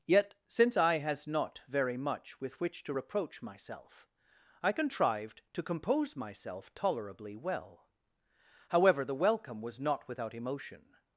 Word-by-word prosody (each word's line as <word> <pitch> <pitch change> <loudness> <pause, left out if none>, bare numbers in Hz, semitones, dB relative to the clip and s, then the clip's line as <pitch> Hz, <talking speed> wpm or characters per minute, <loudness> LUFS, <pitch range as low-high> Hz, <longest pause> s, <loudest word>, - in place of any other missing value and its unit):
Yet, 200 +3 +6
since 240 0 +6
I 165 0 +6
has 150 -1 0
not 155 0 -2
very 130 -2 +1
much 140 +1 -5
with 135 0 -7
which 175 -1 -3
to 145 - -3
reproach 145 +9 -3
myself, - - -10 0.5
I - - +4
contrived 115 - 0
to 175 - -3
compose 250 - 0
myself - - -7
tolerably 105 - -3
well: - - -6 0.8
however, 175 -5 +7
the 140 - -3
welcome 135 - +1
was 120 +2 -5
not 145 -1 -1
without 120 -3 -6
emotion. 130 +4 -8
145 Hz, 140 wpm, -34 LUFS, 125-190 Hz, 0.8 s, however